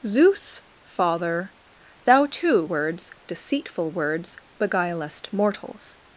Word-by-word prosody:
Zeus, 315 - +4 0.2
Father, 170 +1 -2 0.5
thou 265 +3 +7
too 290 - +1
words 160 +2 0
deceitful 175 - -3
words 160 +1 0 0.2
Beguilest 175 -7 -2
mortals! 205 0 -3
175 Hz, 90 wpm, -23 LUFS, 165-230 Hz, 0.5 s, thou